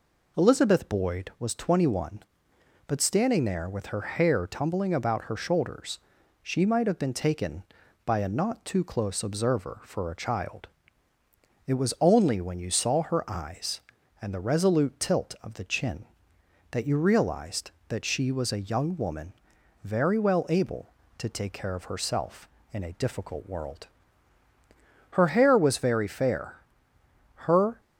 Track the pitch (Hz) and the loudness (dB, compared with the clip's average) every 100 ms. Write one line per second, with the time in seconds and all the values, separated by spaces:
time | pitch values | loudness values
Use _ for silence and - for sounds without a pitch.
0 | _ _ _ - 190 269 254 180 - 101 | _ _ _ 4 6 6 6 4 4 -2
1 | 92 90 98 - 120 - - 180 165 95 | 0 -4 -8 -8 -6 -4 2 4 4 2
2 | 76 104 _ _ _ _ _ _ - - | -4 -12 _ _ _ _ _ _ -8 -4
3 | - 196 254 214 113 87 90 101 - 104 | 0 2 2 2 2 -2 -4 -6 -6 -6
4 | - - 170 120 87 - 151 180 196 156 | -6 0 2 2 -2 -4 -2 -2 -2 0
5 | 120 110 - 110 - 175 123 - - - | 0 -2 -4 -8 -2 -2 -2 -8 -12 -12
6 | _ _ _ _ - - 196 233 220 170 | _ _ _ _ -6 0 2 2 0 0
7 | 139 123 151 156 90 73 - - _ _ | -2 0 0 0 -4 -6 -14 -20 _ _
8 | - 110 98 113 208 - - 190 175 - | 0 0 2 0 -2 -4 -2 -2 0 -2
9 | 104 - 104 101 117 123 95 - - - | -2 -4 -6 -2 0 0 -4 -14 -10 -6
10 | 85 85 - 110 82 - - _ _ _ | -6 -4 -4 -2 -4 -10 -20 _ _ _
11 | _ _ _ _ _ _ - 131 131 - | _ _ _ _ _ _ -2 0 0 2
12 | 165 233 175 101 90 90 90 - 117 147 | 6 6 4 2 -2 -6 -4 -2 0 0
13 | 165 120 - 98 78 92 - - _ _ | 0 -2 -2 -8 -8 -10 -8 -10 _ _
14 | _ _ 104 95 101 156 190 165 143 - | _ _ -8 -6 -2 2 4 4 2 -2
15 | - 160 - - 117 113 92 - 131 76 | 0 0 -2 -14 -14 -12 -6 -4 -4 -6
16 | - _ _ _ _ _ _ 123 143 143 | -12 _ _ _ _ _ _ -4 0 2
17 | 175 220 107 73 78 - - _ _ 113 | 4 4 2 -4 -8 -10 -10 _ _ -6
18 | - - 131 131 120 104 98 117 151 175 | -4 -2 0 0 -2 -4 -2 -2 -2 -2
19 | 98 78 82 - _ _ _ _ 101 110 | -4 -4 -10 -16 _ _ _ _ -4 0
20 | 156 220 202 180 - 170 180 69 - _ | 2 2 2 2 2 0 0 -6 -12 _
21 | _ - 113 - 101 - 98 92 - 95 | _ -8 -8 -4 -6 -6 -6 -6 -6 -6
22 | - 113 60 - - _ _ 110 87 90 | -2 -2 -4 -12 -20 _ _ -8 -8 -4
23 | 131 - - 76 - 90 73 - - _ | -4 -4 -8 -10 -8 -8 -8 -12 -20 _
24 | _ _ _ _ _ _ _ _ _ _ | _ _ _ _ _ _ _ _ _ _
25 | _ - 170 185 277 240 147 - 127 113 | _ 2 4 6 6 8 6 4 2 2
26 | 101 - 131 85 - - _ _ _ _ | -2 0 0 0 -6 -16 _ _ _ _
27 | _ _ _ _ - 175 208 233 _ | _ _ _ _ 2 4 4 -4 _